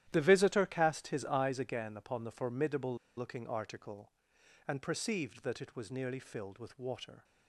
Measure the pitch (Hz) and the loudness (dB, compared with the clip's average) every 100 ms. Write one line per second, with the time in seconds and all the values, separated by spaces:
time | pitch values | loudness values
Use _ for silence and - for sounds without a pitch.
0 | - 165 147 190 196 208 185 - 160 - | 0 4 8 8 8 6 2 4 4 2
1 | - 151 - 139 135 131 120 120 110 104 | -6 -4 0 2 2 0 -4 -4 -4 -10
2 | - 120 113 - 127 123 151 143 127 120 | -6 -6 -6 -4 -4 0 0 0 -4 -6
3 | _ - 123 127 113 113 104 - - 101 | _ -10 -8 -8 -4 -4 -4 -10 -12 -14
4 | 110 _ _ _ _ - - 139 - 156 | -16 _ _ _ _ -14 -8 -6 -4 -4
5 | - 208 131 - 131 113 - - 101 127 | -2 -4 -4 -6 -8 -6 -10 -10 -8 -6
6 | 131 131 - 123 98 98 113 - 127 120 | -6 -6 -10 -10 -10 -12 -16 -10 -8 -8
7 | - 113 _ _ | -10 -18 _ _